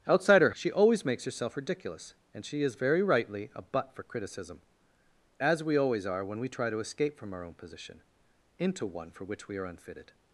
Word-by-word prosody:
Outside 190 +4 +8
her - - +7
she 175 - -2
always 210 +1 +5
makes 125 -4 -2
herself 120 -2 -5
ridiculous 175 +7 -7 0.2
and 105 - -13
she 145 0 -4
is 135 -6 0
very 145 - +3
rightly 105 - +1
a - - -11
butt - - -4
for - - -11
criticism, - - -10 0.8
as 160 +3 +3
we 155 -2 +1
always 125 -8 +2
are 95 0 -3
when 105 +2 -8
we 130 +2 -4
try 125 -2 -3
to 110 -1 -4
escape 145 +7 -3
from 105 -7 -12
our 90 -1 -9
own 85 -1 -14
position - - -16 0.6
into 185 +2 -2
one 85 -3 -10
for 95 - -15
which 105 +1 -10
we 100 - -7
are 95 - -5
unfitted. 90 -2 -15
125 Hz, 210 wpm, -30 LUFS, 100-160 Hz, 0.8 s, Outside